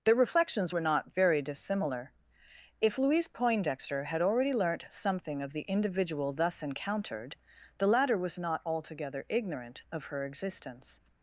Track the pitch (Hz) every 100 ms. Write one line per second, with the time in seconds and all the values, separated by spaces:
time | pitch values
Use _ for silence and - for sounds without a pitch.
0 | - 233 247 339 330 - 180 175 160 151
1 | - - 185 151 139 143 - 196 160 123
2 | 131 _ _ _ - - - _ 220 262
3 | 269 320 330 - 247 226 160 135 - 139
4 | 143 160 180 233 269 254 175 170 - -
5 | 202 185 - 143 139 151 - 196 208 180
6 | 175 147 139 139 170 - 147 135 - 208
7 | - 107 127 - _ - - _ 196 233
8 | 269 202 180 180 175 160 170 160 - 151
9 | 143 135 - 226 208 139 120 - - 160
10 | - 143 139 139 196 - 139 123 - -
11 | _ _